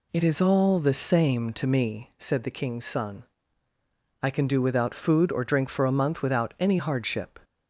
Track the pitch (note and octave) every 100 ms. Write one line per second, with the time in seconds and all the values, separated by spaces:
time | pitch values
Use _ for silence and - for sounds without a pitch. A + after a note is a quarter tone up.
0 | _ E3+ E3+ D3+ F#3 F#3+ G3 F#3 C#3+ C3+
1 | - F3 D#3 B2 A#2 A#2 C3 C3+ A#2 G#2+
2 | B2+ _ - C#3 B2 - C3+ A#2+ - C#3
3 | G#2+ G2+ - _ _ _ _ _ _ _
4 | _ _ C#3 C3+ C3+ C3+ B2+ B2 A#2 -
5 | - D#3 E3+ - B2 C#3 C3+ - C3 C3+
6 | C#3 D#3+ C3+ B2+ A#2 - F#3 F#3 C#3 C3
7 | A2 A2+ - - _ _